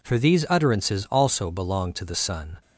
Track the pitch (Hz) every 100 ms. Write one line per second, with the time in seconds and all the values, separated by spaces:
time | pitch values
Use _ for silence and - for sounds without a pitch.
0 | - 120 143 175 - 175 147 107 - 101
1 | 98 131 135 - 90 90 92 95 90 -
2 | 87 85 - 82 78 85 _